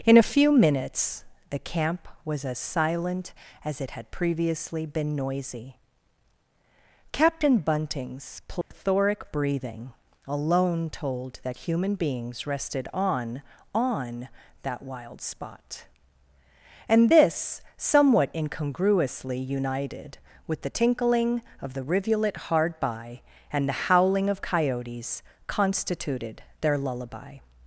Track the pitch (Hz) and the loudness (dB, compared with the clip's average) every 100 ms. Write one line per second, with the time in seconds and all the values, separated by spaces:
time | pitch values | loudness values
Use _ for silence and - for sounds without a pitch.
0 | - 226 226 285 294 294 160 139 135 - | 10 8 8 4 6 8 6 4 -2 -4
1 | - - - - _ 139 - 170 156 175 | -6 -8 -16 -20 _ -8 -4 -2 -2 -2
2 | - - - 151 135 123 - 175 160 170 | -10 -12 -6 -4 -4 -6 -4 0 0 0
3 | 175 185 180 - - - 156 147 135 - | -2 -4 -8 -16 -20 -8 -8 -6 -6 -8
4 | 113 - 175 165 170 160 - 160 160 156 | -10 -2 0 0 0 -2 -4 -6 -4 -2
5 | 151 147 135 135 135 120 123 - _ _ | -2 -2 -2 -4 -8 -12 -14 -20 _ _
6 | _ _ _ _ _ _ _ _ _ _ | _ _ _ _ _ _ _ _ _ _
7 | - - 330 330 294 240 156 151 156 147 | -12 2 2 4 4 4 2 0 -2 -6
8 | 127 131 - - - - - - - 190 | -6 -10 -12 -18 -8 -8 -8 -6 0 2
9 | 202 208 - 147 143 139 123 143 123 - | 2 0 -4 -2 0 -2 -6 -10 -14 -16
10 | _ _ - 147 151 175 185 170 160 - | _ _ -6 -2 2 2 2 0 -4 -4
11 | 143 127 131 - 127 127 - 165 196 202 | -4 -4 -8 -8 -8 -6 -4 -2 0 0
12 | 156 127 117 120 147 139 - 139 127 - | -2 -2 -6 -8 -6 -6 -4 -6 -4 -2
13 | 196 135 117 127 - - _ 226 254 196 | -2 -2 -4 -8 -12 -20 _ -2 -2 -2
14 | 120 120 123 - - _ 135 127 135 127 | -4 -8 -12 -16 -20 _ -8 -8 -10 -12
15 | 120 - - - 113 - _ - - _ | -12 -12 -12 -10 -12 -14 _ -18 -18 _
16 | _ _ _ _ _ _ - - - 226 | _ _ _ _ _ _ -20 -20 2 6
17 | 233 330 170 - - - - - - 285 | 8 8 8 2 -10 -12 -18 -10 2 6
18 | 285 214 139 165 151 - 147 135 196 196 | 6 4 2 -2 -4 -4 -6 0 2 2
19 | 135 - 131 127 131 139 135 135 139 104 | 2 -4 -6 -4 -2 -2 -2 -2 -4 -8
20 | 139 - - - - 156 - - 233 247 | -14 -18 -20 -18 -6 -4 -4 0 0 2
21 | 240 240 233 240 - - 135 131 131 185 | 2 2 0 -2 -6 -12 -8 -6 -2 -2
22 | 202 214 214 - - 160 170 165 131 113 | 0 0 0 -4 0 2 2 -2 -4 -4
23 | 120 123 - - _ 143 139 131 - 180 | -12 -16 -18 -20 _ -2 0 -2 4 6
24 | 185 196 196 196 - 170 147 123 120 120 | 6 2 0 -2 -2 0 0 -2 -6 -10
25 | 117 - - _ - - 190 196 - 175 | -10 -12 -14 _ -6 0 0 0 -4 -4
26 | - 131 113 107 - - 156 147 135 123 | -4 -4 -6 -12 -20 -2 0 0 -2 -4
27 | 123 113 117 139 _ _ | -8 -12 -14 -18 _ _